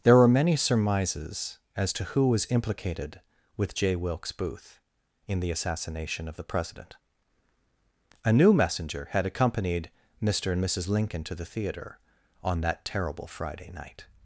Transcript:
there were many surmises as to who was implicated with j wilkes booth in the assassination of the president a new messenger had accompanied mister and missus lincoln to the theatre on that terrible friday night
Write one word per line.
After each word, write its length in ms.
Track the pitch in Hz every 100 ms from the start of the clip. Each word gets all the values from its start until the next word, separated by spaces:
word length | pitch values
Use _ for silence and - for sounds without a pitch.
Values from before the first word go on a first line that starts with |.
there 120 | 120
were 120 | 123 120
many 280 | 127 165
surmises 1040 | 151 - 117 104 98 92 - 78 - - - _
as 180 | - 98
to 120 | -
who 220 | 98 139 131
was 240 | 113 -
implicated 720 | 123 113 101 92 85 73 - _ _ _
with 200 | - 101
j 200 | - 98
wilkes 360 | 90 87 80 -
booth 480 | - 90 - - - _ _ _ _ -
in 140 | 95
the 100 | 87
assassination 760 | 80 92 82 - 80 78 - 80
of 100 | 80
the 120 | 80
president 460 | 92 82 - - - _ _ _ _ _ _ _ _ _ _ _ -
a 80 | 110
new 180 | 113 190
messenger 580 | 185 87 - 80 71 71
had 160 | 98 92
accompanied 640 | - 127 113 92 87 82 _ _ _
mister 320 | 107 - 95
and 80 | 90
missus 280 | 92 - 87
lincoln 360 | 104 107 85
to 100 | 78
the 100 | 85
theatre 540 | 85 117 98 - - - _ _ _ _
on 200 | 92 85
that 220 | 82 -
terrible 440 | - 101 85 71 -
friday 420 | - 80 73 -
night 320 | 87 - - - _